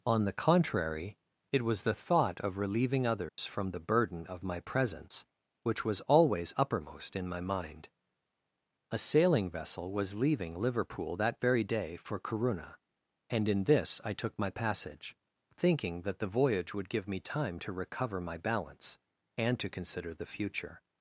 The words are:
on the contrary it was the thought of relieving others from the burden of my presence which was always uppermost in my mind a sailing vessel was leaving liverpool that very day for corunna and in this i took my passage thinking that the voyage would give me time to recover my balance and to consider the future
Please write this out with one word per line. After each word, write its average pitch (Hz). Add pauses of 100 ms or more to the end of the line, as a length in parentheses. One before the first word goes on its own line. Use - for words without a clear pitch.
on 113
the 98
contrary 95 (340)
it 131
was 113
the 113
thought 139
of 95
relieving 120
others 101
from 98
the 87
burden 87
of 90
my 87
presence 98 (380)
which -
was 107
always 131
uppermost -
in 92
my 90
mind 90 (1000)
a 113
sailing 147
vessel 85
was 101
leaving 104
liverpool 95
that 110
very 123
day 95
for 101
corunna 110 (540)
and 110
in 98
this 107
i 107
took -
my 98
passage 101 (380)
thinking 98
that 95
the 92
voyage 113
would 101
give 101
me 98
time 101
to -
recover 92
my 85
balance 82 (360)
and 120
to 101
consider 85
the -
future - (180)